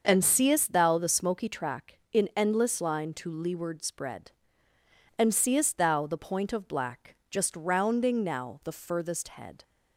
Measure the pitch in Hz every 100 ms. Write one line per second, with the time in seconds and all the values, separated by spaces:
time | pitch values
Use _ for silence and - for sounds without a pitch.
0 | - 190 180 - 269 302 - 180 170 165
1 | 170 - 180 180 220 - 160 131 - _
2 | _ 226 202 - 214 214 240 - 170 156
3 | 156 156 175 160 170 175 170 160 - -
4 | 135 101 - _ _ _ _ _ _ _
5 | _ - 226 196 254 269 311 - 170 151
6 | 147 165 - 190 202 226 190 147 123 123
7 | - _ _ 196 185 175 165 185 208 240
8 | 247 240 190 131 127 - - - - 175
9 | 170 170 - - 104 - _ _ _